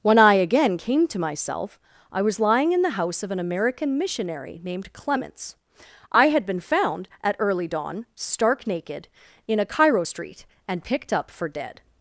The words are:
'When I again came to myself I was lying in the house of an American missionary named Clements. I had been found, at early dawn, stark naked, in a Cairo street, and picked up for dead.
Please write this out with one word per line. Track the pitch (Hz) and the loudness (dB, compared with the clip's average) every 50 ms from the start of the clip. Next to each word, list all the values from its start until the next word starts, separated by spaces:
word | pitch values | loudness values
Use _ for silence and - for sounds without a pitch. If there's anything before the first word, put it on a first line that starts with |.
| - | 4
'When | 208 220 | 6 8
I | 226 220 208 202 | 8 8 8 8
again | 190 180 165 233 285 311 220 180 | 6 4 4 4 4 4 2 0
came | 165 - 220 262 302 339 | -2 -2 0 2 2 2
to | 320 - 190 | 0 0 -4
myself | 165 156 151 - - - 143 165 175 208 - _ _ _ _ _ _ _ | -4 -4 -4 -6 -8 -8 -6 -6 -6 -8 -10 _ _ _ _ _ _ _
I | - 190 202 | -4 0 0
was | 214 202 - | 0 0 0
lying | 214 208 220 254 294 330 | 2 2 2 2 2 2
in | 359 359 | 2 2
the | 359 349 226 | 2 0 0
house | 190 170 175 175 - | -2 -4 -4 -4 -6
of | - 185 | -6 -6
an | 196 185 | -4 -4
American | 175 175 175 180 214 247 254 - 311 285 269 277 | -4 -4 -2 0 -2 -2 -2 -2 -4 -2 -2 -2
missionary | 359 381 - - 202 175 160 143 135 - - 175 170 | -2 -4 -4 -6 -6 -6 -6 -8 -10 -12 -14 -12 -10
named | 180 180 185 190 - _ | -8 -8 -8 -10 -12 _
Clements. | - - 285 285 269 156 147 _ - - - - _ _ _ _ _ - - - - - _ | -12 -4 -2 -2 -2 -4 -8 _ -16 -18 -18 -18 _ _ _ _ _ -20 -20 -20 -20 -12 _
I | - 220 262 311 | 4 4 4 6
had | 294 302 190 | 4 0 -2
been | 190 185 180 | -2 -6 -6
found, | - - 302 359 403 196 151 185 190 _ - _ - | -2 -2 0 0 0 0 -2 -6 -12 _ -18 _ -4
at | 202 202 | -4 -2
early | - 220 202 196 180 175 | 0 0 0 0 -2 -2
dawn, | 160 170 156 147 147 156 208 233 _ _ | -4 -4 -6 -6 -6 -8 -10 -12 _ _
stark | - - - - - 226 220 269 - - | -14 -10 -10 -2 2 2 2 2 0 -2
naked, | 226 185 165 - - 143 147 170 _ _ _ - - _ _ _ | -4 -4 -4 -6 -10 -12 -12 -12 _ _ _ -20 -20 _ _ _
in | - 220 214 | -2 0 0
a | 202 | 0
Cairo | - - - 311 311 262 190 | -2 2 4 4 4 4 2
street, | 165 - - - 165 151 165 - - _ _ _ _ | 0 -2 -6 -10 -12 -12 -14 -20 -20 _ _ _ _
and | - 185 175 - | -8 -8 -8 -4
picked | - 254 294 - - | -4 -4 -4 -2 -2
up | 214 160 - - | -2 -2 -2 -6
for | - - 175 156 | -8 -8 -8 -6
dead. | 143 151 131 117 - - _ _ _ _ | -6 -8 -10 -10 -14 -18 _ _ _ _